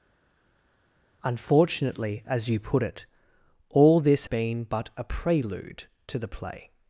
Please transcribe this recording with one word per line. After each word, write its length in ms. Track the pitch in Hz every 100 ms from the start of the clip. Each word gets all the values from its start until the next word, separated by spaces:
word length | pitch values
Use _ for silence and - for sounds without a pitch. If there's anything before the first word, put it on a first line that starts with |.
| _ _ _ _ _ _ _ _ _ _ _ _
'Unfortunately, 1000 | 127 120 - 147 170 - 131 - 110 104
as 240 | - 127 113
you 100 | 110
put 240 | - 135
it, 220 | 104 - - _ _ _ _ _ _
all 320 | 139 151 165
this 260 | 147 143
been 400 | - 117 113 117
but 260 | 113 110 - -
a 80 |
prelude 840 | 120 - 165 165 113 92 - - - _ -
to 100 | 131
the 120 | 110
play. 400 | - 90 - - _